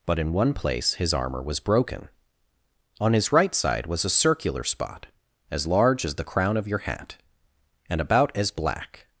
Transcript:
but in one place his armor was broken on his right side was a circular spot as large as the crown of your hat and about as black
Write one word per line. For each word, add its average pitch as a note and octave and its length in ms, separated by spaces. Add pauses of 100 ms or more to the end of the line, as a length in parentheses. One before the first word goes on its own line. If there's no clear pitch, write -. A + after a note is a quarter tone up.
but E2 140
in D#2+ 140
one A#2 200
place B1+ 420
his E2+ 180
armor C2 280
was D2 180
broken - 500 (920)
on A2 140
his G#2+ 180
right F3+ 240
side A1+ 320
was E2+ 180
a G2 40
circular E2 540
spot - 440 (420)
as D#2 180
large A2+ 380
as D2 100
the - 80
crown G2 340
of G#2 100
your G2+ 120
hat - 380 (720)
and E2+ 100
about A#2 360
as G2+ 160
black - 560 (120)